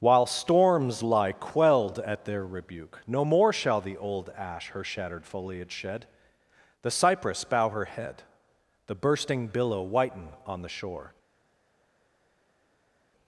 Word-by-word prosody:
While 125 +1 +7
storms 130 -1 +4
lie 105 -4 +3
quelled 150 -3 +3
at 105 0 -6
their 100 -1 -4
rebuke, 90 -3 -13
no 130 +5 0
more 180 +9 +6
Shall 105 - +1
the 95 0 -9
old 100 -3 -6
ash - - -10
her - - -9
shattered 85 -3 -8
foliage 90 0 -10
shed, - - -8 0.7
The - - -2
cypress 180 +6 +2
bow 115 -3 +2
her 105 -2 -4
head, - - -11 0.6
The 105 - -7
bursting 140 0 0
billow 115 -3 -1
whiten 95 -4 -1 0.2
on 95 -2 -8
the 85 -3 -10
shore. - - -10
110 Hz, 130 wpm, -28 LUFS, 95-130 Hz, 0.7 s, While